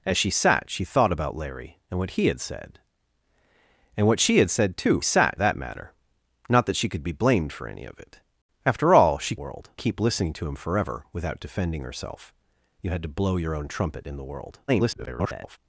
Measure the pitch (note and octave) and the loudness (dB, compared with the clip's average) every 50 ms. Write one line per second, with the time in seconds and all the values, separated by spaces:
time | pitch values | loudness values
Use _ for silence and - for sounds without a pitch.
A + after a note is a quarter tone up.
0 | _ F#3+ F#3 - - - - - - F#3 B2 - - - - - F#2+ - - C#3 | _ 0 0 0 0 0 0 2 4 4 4 4 0 -6 -8 -8 -8 0 2 2
1 | A#2+ G2+ F2 D2 D#2 C#2 - D2+ D#2 C#2 C2 B1+ - - - _ _ _ F2+ F2+ | 4 4 2 -2 -2 -4 -4 -6 -8 -8 -10 -12 -14 -16 -20 _ _ _ -4 -4
2 | F#2 F#2 - - G#3 C#3+ C2+ C2 - - B1 G1+ G1+ - - - _ _ _ _ | -4 -4 -2 0 0 0 0 -2 -6 -10 -10 -12 -12 -16 -20 -20 _ _ _ _
3 | _ _ _ _ _ _ _ _ _ _ _ _ _ _ _ _ _ _ _ - | _ _ _ _ _ _ _ _ _ _ _ _ _ _ _ _ _ _ _ 2
4 | G#2 G#2+ A2+ - - - A#3 G3 G#2 F2+ - - G#2+ F#2+ F2+ - - - - E2 | 4 4 4 4 2 4 6 6 4 4 4 0 0 0 0 -2 0 2 2 2
5 | - - - F#3+ C3+ - - - G2 G#2 - - C2+ A#1+ - - G1+ - _ _ | 0 2 4 4 4 4 2 0 0 0 0 -2 -8 -10 -10 -12 -14 -18 _ _
6 | _ _ _ _ _ _ _ _ _ - A#2+ B2 B2 - F#2+ - - G#2 - E2+ | _ _ _ _ _ _ _ _ _ 4 4 4 4 4 -2 -2 -2 -2 -4 -4
7 | C#2+ F2 D#2+ - A2 C3 C3 F#2+ D#2 D2 - - A#1+ A1 G1+ G1+ B1 A1+ - - | -4 -6 -4 2 2 4 4 4 2 -2 -6 -10 -12 -12 -12 -12 -14 -16 -16 -18
8 | - _ - - _ _ _ _ _ _ _ _ _ C#3 A#2+ - D3 E3 F#3 D3+ | -20 _ -20 -20 _ _ _ _ _ _ _ _ _ -2 0 2 4 8 8 8
9 | F#2+ D#2+ D2 D2+ - - - - C#2+ C2+ - - - - _ - - A#2 F#2+ - | 8 8 4 0 -4 -6 -6 -6 -8 -12 -12 -14 -16 -18 _ -2 -2 -2 0 2
10 | G#2 A#2 - - F2+ D#2+ D2+ - F2 D2+ C#2 - - E2 F2+ G#2 F#2 C#2+ A#1+ A1+ | 0 0 2 0 -2 -2 -2 -4 -6 -6 -6 -6 -4 -2 -2 -2 -2 -2 -6 -10
11 | - _ - F2 D#2+ E2 - - - - - - F#2 E2+ D#2+ D2+ C2 B1 B1+ - | -10 _ -8 -6 -6 -4 -6 -8 -12 -8 -4 -2 -2 -2 -2 -4 -6 -8 -10 -10
12 | - G1+ G1+ - - - _ _ _ _ _ _ _ _ _ _ - F#2 F2+ E2+ | -10 -10 -12 -14 -18 -20 _ _ _ _ _ _ _ _ _ _ -6 -4 -4 -4
13 | D#2+ D#2 C#2+ - G2 F#2+ F#2 F2+ E2 D#2+ D#2 D2+ D2 C#2+ - - G2+ D#2 - C#2 | -6 -6 -2 0 0 2 2 0 0 -2 -2 -4 -6 -8 -4 -4 -4 -4 -4 -8
14 | - D#2 C#2+ C#2 C2+ C2+ C#2+ C2+ - - - - _ - C3 G2+ A#2 A#2 - - | -10 -10 -10 -10 -10 -10 -10 -10 -12 -14 -16 -14 _ 0 2 4 2 2 0 -6
15 | - - B1 B1 - - - - G1+ - - _ _ | -10 -10 -4 -4 -4 -4 -4 -10 -14 -16 -18 _ _